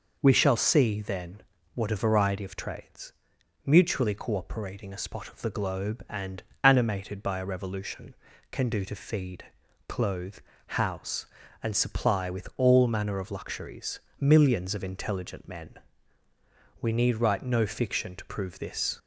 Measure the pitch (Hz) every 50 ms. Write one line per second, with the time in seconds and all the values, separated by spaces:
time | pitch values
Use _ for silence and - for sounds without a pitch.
0 | _ _ _ _ - 139 127 - - 147 120 110 - - - 156 127 113 104 107
1 | 104 - 101 90 90 85 95 101 - _ _ _ _ _ _ - 113 101 110 95
2 | - 107 110 107 101 98 98 92 98 92 - - - - 82 - - _ _ -
3 | - - _ _ _ _ _ _ _ _ _ _ _ 135 147 175 180 - - -
4 | 127 107 101 - - - 107 95 - - - 113 104 95 98 95 - 98 98 -
5 | - - - 104 - - - - - 107 - 113 101 95 92 95 98 104 113 123
6 | - - 110 101 95 95 95 90 - _ - _ - 135 135 127 117 113 104 98
7 | 98 - 107 98 - 101 95 92 95 98 95 87 101 92 95 95 95 - - -
8 | 131 - - _ _ - - - _ _ - - 131 120 110 104 95 - 104 -
9 | - - - 98 92 90 92 - - - _ _ _ _ _ _ _ - - -
10 | 117 101 95 90 90 98 - - - _ _ _ _ - - - 110 95 87 85
11 | - - - - - _ _ - - - - - - 113 104 - - 110 - -
12 | - 120 104 95 92 90 90 98 - - _ - 131 127 127 127 127 120 113 107
13 | 104 104 101 98 92 - 101 95 - - - - 90 73 - - - - - -
14 | _ _ _ _ 139 139 151 156 147 135 117 90 90 95 101 98 98 92 92 -
15 | - - 101 92 92 - - 73 - - 95 85 82 - - - - _ _ _
16 | _ _ _ _ _ _ _ _ _ _ _ _ _ _ _ - - 113 110 117
17 | 120 123 113 110 117 110 101 95 - 127 123 117 113 98 - - 120 - - -
18 | - 95 92 - - - - - 98 92 - - 98 90 - - - - - -
19 | _